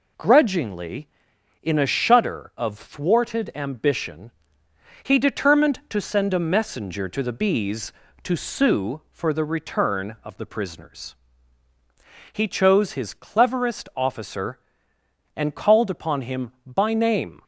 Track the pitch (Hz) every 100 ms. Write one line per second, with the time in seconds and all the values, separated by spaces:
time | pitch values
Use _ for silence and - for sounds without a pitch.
0 | _ - 170 269 240 185 113 87 85 110
1 | - _ _ _ _ _ 160 151 139 -
2 | - 233 139 80 - - 117 104 - -
3 | 147 233 233 233 208 147 139 127 147 131
4 | - 78 110 _ _ _ _ _ _ -
5 | - 269 269 - 285 294 294 - _ 208
6 | - 208 196 180 165 196 220 131 98 90
7 | 95 - 123 117 214 139 101 110 - _
8 | - _ - 175 - - 269 127 98 151
9 | _ _ 165 151 156 160 - - 143 98
10 | 98 110 107 - 110 - 95 82 73 -
11 | - - _ _ _ _ _ _ _ _
12 | _ - - - 214 - 190 196 202 -
13 | 110 - - 208 240 254 247 - - -
14 | 131 - 104 98 98 131 _ _ _ _
15 | _ _ _ - 151 - - 220 202 175
16 | 165 143 123 131 120 _ 131 123 214 226
17 | 233 208 92 78